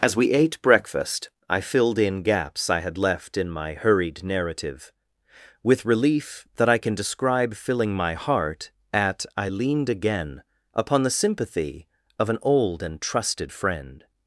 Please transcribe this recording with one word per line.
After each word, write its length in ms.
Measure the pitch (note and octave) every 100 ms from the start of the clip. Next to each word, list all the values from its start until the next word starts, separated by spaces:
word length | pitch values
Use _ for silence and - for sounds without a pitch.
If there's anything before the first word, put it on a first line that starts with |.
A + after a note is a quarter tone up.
As 120 | B2
we 180 | G#2 B2
ate 260 | C#3 D#3+ -
breakfast 640 | C3 A2 - C#2 C#2 - - _ _
I 140 | F#2
filled 380 | - C3+ A#2 A2
in 240 | G2+ F#2+
gaps 480 | F2+ G2+ C#2+ - -
I 80 | E2+
had 180 | F2 E2+
left 400 | G2 F2 - G2+
in 140 | F2
my 240 | D#2+ D#2
hurried 480 | D#2 A2+ G2 F2 D2
narrative, 680 | F#2+ F#2+ E2+ D#2+ D#2 C2+ - _ _ _ _ - - _
with 240 | A2+ B2+
relief 640 | A2+ A2+ C#3+ D3 - - -
that 120 | - A#2
I 120 | A#2
can 160 | A#2
describe 580 | G2+ G2+ - C3 B2+ B2
filling 400 | G#2 - B2 G#2+
my 220 | G2 E2+
heart 560 | E2 - B2+ D#2 D2+ - _ _
at 360 | G#2 G2 F#2+ - -
I 120 | G2+
leaned 420 | G2 B2+ D3 B2+
again 520 | G2 G#2+ G2+ D2+ C2 _ _ _
upon 280 | - - C#3
the 80 | C3
sympathy 760 | - G#3 G#3+ A#2 F2+ D2+ C#2+ - _ _ -
of 120 | A2
an 80 | A2+
old 400 | C3+ C#3+ G#2 E2
and 200 | E2+ D#2+
trusted 500 | - A#2+ A2 - C#2+
friend. 540 | - G2 E2 C2+ C2+ _ _